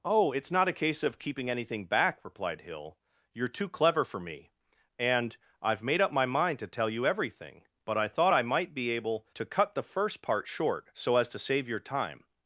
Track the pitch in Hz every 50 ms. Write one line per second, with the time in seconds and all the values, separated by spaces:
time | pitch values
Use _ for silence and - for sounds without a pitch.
0 | - 175 214 220 196 151 123 139 - - 170 185 190 202 - - 156 156 151 -
1 | - 135 - _ - 147 135 139 127 123 123 120 117 - 120 107 95 85 104 113
2 | 165 185 156 _ _ 92 _ - 98 87 80 78 - 85 80 76 76 78 - _
3 | _ _ _ _ _ _ _ 117 123 120 - - 202 185 - - 151 165 160 156
4 | 135 - - 98 87 85 78 69 - _ _ _ _ _ _ _ _ _ _ -
5 | 120 123 127 123 120 117 - _ _ _ _ _ - 110 110 101 110 127 151 180
6 | 196 - 147 139 131 127 127 143 170 180 147 117 107 95 - 120 113 110 110 117
7 | 123 147 190 208 170 113 - - - 71 - - _ _ _ _ _ - 107 107
8 | 107 104 - - 170 190 180 135 120 120 131 160 180 185 151 135 123 120 117 117
9 | 107 110 113 110 _ _ _ - 110 - - - 208 202 _ 139 120 - - 190
10 | 208 214 - - - - 113 104 - - - - 160 135 92 76 _ - _ -
11 | - 127 120 123 120 - - 104 - - 135 143 131 120 113 101 _ - 135 139
12 | 117 82 69 58 _ _ _ _ _